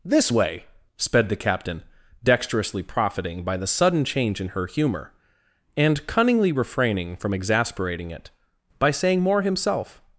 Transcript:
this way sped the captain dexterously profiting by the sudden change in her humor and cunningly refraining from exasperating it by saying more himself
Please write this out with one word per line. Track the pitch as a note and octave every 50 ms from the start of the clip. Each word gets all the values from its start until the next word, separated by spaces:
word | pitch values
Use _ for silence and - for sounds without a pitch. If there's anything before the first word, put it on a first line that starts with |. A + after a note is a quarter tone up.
| _
this | E3+ C4+ D#4 - -
way | B2 A2+ F#2+ D#2+ E2 F2 - - - - _ _ _
sped | - - - - A#2+ A2 F#2+
the | G#2
captain | - - G#2+ F#2 - - F2+ E2+ E2 - - - - _ _ - - -
dexterously | B2+ B2 A#2 - - - A2 G2+ - - G2 F2+
profiting | - - A#2+ A2 G2+ - - F2+ F2+ E2 F2+ F2
by | F#2+ F#2+
the | F#2 F#2+
sudden | G2 - - F3 F#3 F3 D#3+ C3+
change | - - C#3 B2 A2 G2 -
in | F#2+ F#2+
her | - F#2+ F2+
humor | F2 - D3 D3+ C#3 F#2+ D2+ C2+ - _ _ _ _ _ _ _ _ _ _ _ _ _
and | - D3 D#3 D3+ D3 -
cunningly | - - - A#3 B3 A#3+ A3+ G#3 F#3
refraining | D3+ C3 A#2 - - - B2+ A#2 G#2 F#2+ F2 F2 F2
from | - - G#2 G2
exasperating | F#2+ F#2 G2+ G#2+ A2+ A#2+ - - - F#2+ F2+ F2 E2 F2 E2+
it | E2 - - - _ _ _ _ _ _ _ _ _
by | _ C3+ D3
saying | C#3+ - - F#3 F#3 F#3
more | F3+ F#3 G3+ G3+
himself | F#3+ G3+ F#3+ - - G#3 F#3+ G#3+ - - - - _ _ _